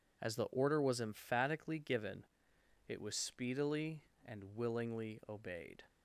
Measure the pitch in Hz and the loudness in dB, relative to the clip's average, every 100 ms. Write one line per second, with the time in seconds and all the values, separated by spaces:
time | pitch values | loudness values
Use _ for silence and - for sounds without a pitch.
0 | _ _ 113 113 107 - 143 151 139 120 | _ _ -2 0 0 4 4 6 4 4
1 | 110 - - 120 135 156 - 160 147 123 | 0 -4 2 4 4 0 -2 -6 0 0
2 | 104 98 - _ _ _ _ _ - 107 | 0 -6 -12 _ _ _ _ _ -6 -4
3 | 104 - - - 123 131 147 151 156 156 | -2 -2 -4 -2 -2 2 2 2 0 -6
4 | - _ - 110 98 107 120 117 117 113 | -12 _ -10 -10 -8 0 2 2 0 -2
5 | 110 110 - 104 104 87 64 - - _ | -4 -6 -8 -8 -6 -6 -8 -14 -20 _